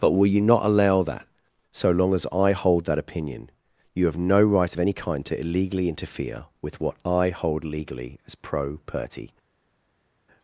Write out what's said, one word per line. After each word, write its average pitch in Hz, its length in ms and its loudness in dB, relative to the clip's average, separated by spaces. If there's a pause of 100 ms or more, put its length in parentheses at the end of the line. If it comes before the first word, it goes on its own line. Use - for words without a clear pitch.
But 80 100 4
will 95 160 4
you 101 140 2
not 113 240 4
allow 101 380 4
that, - 240 -8 (420)
so - 220 0
long 92 220 2
as 90 180 -2
I 98 200 4
hold 87 340 2
that 76 120 -2
opinion, 71 520 -8 (440)
you 90 120 2
have 78 100 0
no 95 260 4
right 101 320 4
of - 80 -6
any 95 140 2
kind 73 320 -6
to - 140 -4
illegally 90 500 -2
interfere 67 560 -8 (160)
with - 180 -10
what 76 240 -2
I 90 260 2
hold 78 340 -4
legally 71 640 -8
as - 100 -12
pro 73 500 -6
perty 58 460 -8 (1120)